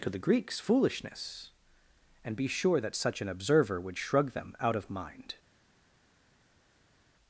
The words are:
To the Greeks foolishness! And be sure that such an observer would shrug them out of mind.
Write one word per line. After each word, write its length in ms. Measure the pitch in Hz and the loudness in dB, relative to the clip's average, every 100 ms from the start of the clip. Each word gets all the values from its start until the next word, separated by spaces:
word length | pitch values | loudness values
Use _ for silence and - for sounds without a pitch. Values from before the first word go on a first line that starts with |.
To 80 | 117 | -4
the 100 | 95 | -2
Greeks 400 | 147 139 - - | 2 2 2 -8
foolishness! 920 | - 254 208 - - - - - - _ _ _ _ _ _ _ | 2 4 4 0 -10 -12 -14 -14 -18 _ _ _ _ _ _ _
And 120 | 123 | -8
be 120 | 110 131 | -4 -2
sure 340 | - 185 160 | 2 4 4
that 140 | 107 | 0
such 260 | - 123 - | 0 -2 0
an 80 | 101 | -4
observer 500 | 92 98 156 107 90 | -4 4 6 6 -2
would 200 | 92 90 | -4 -8
shrug 320 | - 139 139 | 2 2 2
them 240 | - 90 - | -4 -8 -2
out 160 | 120 | 0
of 140 | 110 - | 0 -4
mind. 460 | 98 78 - - - _ _ _ _ _ _ _ _ _ _ _ _ _ _ _ _ _ _ | -8 -8 -12 -16 -16 _ _ _ _ _ _ _ _ _ _ _ _ _ _ _ _ _ _